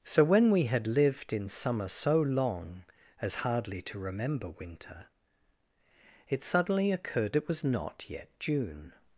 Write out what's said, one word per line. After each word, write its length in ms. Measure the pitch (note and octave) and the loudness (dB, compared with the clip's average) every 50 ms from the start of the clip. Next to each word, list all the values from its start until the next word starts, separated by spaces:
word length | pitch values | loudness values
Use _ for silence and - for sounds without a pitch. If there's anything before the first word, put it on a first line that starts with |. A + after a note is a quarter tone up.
| _ | _
So 200 | - - E3 D3+ | 2 4 4 6
when 280 | D#3 F#3 A3 A#3 A3+ | 8 6 6 6 6
we 120 | G3+ F#3 D3 | 6 4 4
had 240 | A2 B2+ A#2+ A2+ | 2 0 0 0
lived 440 | A2 A#2 C#3+ D3 C#3+ C3+ - - - | 0 2 4 4 4 2 -2 -8 -4
in 180 | A2+ G#2 G2+ G2 | -4 -4 -4 -4
summer 380 | - - - B2+ A#2+ G#2+ G2 | -6 -4 -2 -2 0 -2 -2
so 340 | F#2 - - - D3 D#3 D#3+ | -2 -2 0 2 2 2 2
long 640 | D3+ C3+ C3 C3+ C3 B2 G2 F2 E2+ E2+ F2 F#2 F2+ - _ _ _ _ _ _ | 2 2 0 0 0 0 -2 -4 -8 -10 -12 -14 -16 -20 _ _ _ _ _ _
as 140 | - G2 - | -4 -4 -4
hardly 460 | - - B2+ A#2+ A#2+ A2 G2+ G2 F2+ - | -2 -2 0 0 0 -2 -4 -8 -8 -8
to 160 | - - G2+ | -10 -8 -6
remember 500 | F#2+ F#2+ F#2 G2+ A#2 C#3+ D#3 B2 - F2 | -6 -6 -6 -4 -4 -4 -4 -4 -6 -8
winter, 580 | E2 - F#2 F2 E2 - - - E2 E2 - _ _ _ _ _ _ _ _ _ _ _ _ _ _ _ _ _ _ _ _ - - _ _ | -10 -10 -12 -12 -12 -14 -16 -18 -16 -18 -18 _ _ _ _ _ _ _ _ _ _ _ _ _ _ _ _ _ _ _ _ -20 -20 _ _
it 160 | - C#3 C3+ - | -4 -4 -2 0
suddenly 480 | - - F3+ F3 - G3 G3 G3 G3+ | 2 2 2 2 2 0 2 2 2
occurred 440 | F#3+ F3+ - - - B2+ A2 G2+ - | 0 0 -4 -2 -2 0 0 2 0
it 120 | D3+ - | 0 0
was 160 | - E3 - - | 0 -4 0 0
not 420 | C#3 B2 G2 D#2 - - - - - | 0 0 0 -2 -6 -8 -12 -12 -10
yet 200 | D2+ - - _ _ _ | -10 -12 -12 _ _ _
June. 540 | - - D3+ C#3+ B2+ E2 D2+ D2+ D2+ D2 - _ _ _ _ | -4 -2 -2 -2 -2 -4 -8 -12 -16 -18 -20 _ _ _ _